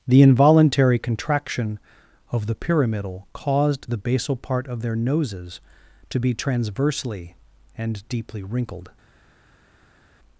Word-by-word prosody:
The 130 +2 +9
involuntary 135 -1 +7
contraction 120 -2 -3 0.5
of 115 -3 -3
the 115 - -2
pyramidal 105 - -2
caused 140 -2 -1
the 120 - -2
basal 130 +5 -2
part 130 +1 -4
of 125 -3 -7
their 115 0 -4
noses 115 - -3 0.5
to 130 - -2
be 125 0 +1
transversely 120 - -3 0.4
and 110 -2 -6
deeply 115 -4 -7
wrinkled. 100 -5 -7
120 Hz, 110 wpm, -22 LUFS, 110-135 Hz, 0.5 s, The